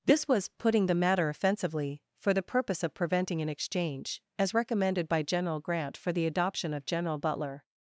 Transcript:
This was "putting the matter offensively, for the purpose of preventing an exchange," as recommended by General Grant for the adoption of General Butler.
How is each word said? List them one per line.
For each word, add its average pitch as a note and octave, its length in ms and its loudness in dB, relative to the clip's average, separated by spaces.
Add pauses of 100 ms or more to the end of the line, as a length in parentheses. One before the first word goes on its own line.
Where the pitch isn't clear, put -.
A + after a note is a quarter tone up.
This D4 220 4
was A3 220 2
"putting G#3+ 380 2
the F3+ 80 2
matter F3+ 340 4
offensively, D#3 720 -2 (140)
for G3 160 0
the F#3 80 2
purpose A#3+ 420 -2
of E3 100 -4
preventing F3+ 480 0
an D#3 80 -2
exchange," D3 760 -4 (160)
as F#3+ 140 0
recommended F#3+ 540 0
by D#3+ 160 0
General F3 360 -2
Grant E3+ 360 -4
for - 160 -4
the E3+ 140 0
adoption E3+ 480 -2
of D3 120 -6
General E3+ 320 -2
Butler. C#3+ 480 -4 (200)